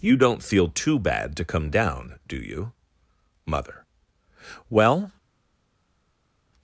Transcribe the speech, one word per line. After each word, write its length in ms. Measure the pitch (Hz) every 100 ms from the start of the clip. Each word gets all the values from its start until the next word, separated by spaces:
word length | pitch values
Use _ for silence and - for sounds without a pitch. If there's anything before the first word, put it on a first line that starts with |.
You 140 | 104 131
don't 240 | 127 -
feel 260 | - 98 85
too 300 | - 151 151
bad 380 | 87 55 53
to 100 | 76
come 240 | - 87 76
down, 500 | 98 107 64 62 - -
do 100 | 65
you?" 360 | 50 71 110 _ _ _ _ _ _ _
"Mother?" 400 | - 73 - - _ _ _ _ _ _ - - _
"Well?" 440 | 110 110 156 202 _ _ _ _ _ _ _ _ _ _ _ _ _ _ _